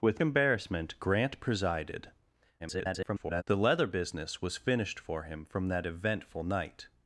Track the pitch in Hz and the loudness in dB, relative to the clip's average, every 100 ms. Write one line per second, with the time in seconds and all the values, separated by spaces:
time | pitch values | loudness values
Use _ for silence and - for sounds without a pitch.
0 | 113 104 160 139 139 110 - 87 80 - | 4 4 2 4 4 2 0 -4 -4 -4
1 | 92 101 131 - - 104 95 82 76 87 | 2 4 2 0 -2 2 2 0 -4 -8
2 | - _ _ _ _ _ 82 92 92 87 | -12 _ _ _ _ _ -6 -2 -2 -2
3 | - 101 80 85 - 101 113 165 123 92 | -2 -2 -2 -4 2 4 4 4 2 0
4 | 87 80 78 - 90 - - 123 104 - | -2 -4 -8 -6 -6 -2 0 0 0 -6
5 | - 80 78 78 78 98 92 90 87 85 | -6 -6 -6 -10 -6 -2 0 0 -2 -2
6 | 107 107 - 80 85 95 80 - - _ | -2 -2 -4 -6 -2 -2 -2 -10 -20 _